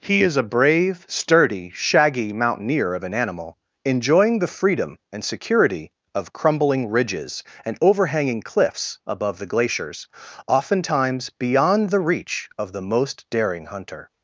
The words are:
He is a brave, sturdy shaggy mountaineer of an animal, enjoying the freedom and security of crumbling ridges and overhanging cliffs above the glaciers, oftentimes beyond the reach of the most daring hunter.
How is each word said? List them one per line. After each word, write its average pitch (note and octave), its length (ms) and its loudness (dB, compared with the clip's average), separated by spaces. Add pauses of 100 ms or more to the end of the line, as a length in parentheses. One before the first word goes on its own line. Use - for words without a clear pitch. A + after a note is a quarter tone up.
He G3 200 2
is E3 160 2
a C3 40 2
brave, D#3 680 2
sturdy A2 640 2
shaggy C3 580 2
mountaineer A2+ 640 0
of F2+ 100 -6
an F#2 100 -6
animal, F2+ 440 -4 (260)
enjoying D#3 560 4
the F3 80 0
freedom B2 500 -2 (140)
and G#2 100 -10
security A2+ 680 0 (220)
of - 180 -6
crumbling C#3+ 560 0
ridges G#2 560 -2 (220)
and A2+ 160 -6
overhanging D#3 600 2
cliffs - 640 -2
above G2 340 -4
the G2+ 60 -8
glaciers, G2 600 -4 (400)
oftentimes C3+ 800 0
beyond D#3+ 640 0
the G3 100 2
reach D#3 480 -4 (100)
of G2 140 -6
the G2 100 -6
most A#2+ 480 -2
daring F#2 360 -2
hunter. F#2 440 -14 (140)